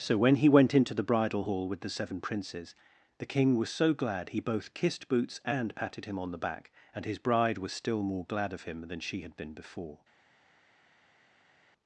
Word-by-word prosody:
So 115 - +1
when 130 +6 +7
he 150 - +7
went 140 -2 +8
into 135 -4 +5
the 110 - -1
bridal 110 -2 +1
hall 95 -2 -3
with 95 -2 -6
the - - -7
seven 95 -2 -6
princes, 90 -6 -7 0.4
the - - -8
King 135 -2 +3
was 115 - -1
so 160 -1 +3
glad 115 - -4
he - - -3
both 110 -5 -4
kissed 175 -1 -2
Boots 125 -2 -1
and 125 -7 -2
patted - - -7
him 100 -2 -7
on 90 -1 -6
the 85 - -8
back, - - -7 0.2
and - - -7
his 105 -2 -5
bride 115 -3 +2
was 95 0 -6
still 115 -4 -3
more 95 -2 -3
glad 100 +1 -4
of 90 - -10
him 80 -1 -10
than 85 -1 -9
she - - -6
had - - -15
been 75 - -11
before. 75 -1 -13
105 Hz, 210 wpm, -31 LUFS, 95-125 Hz, 0.4 s, went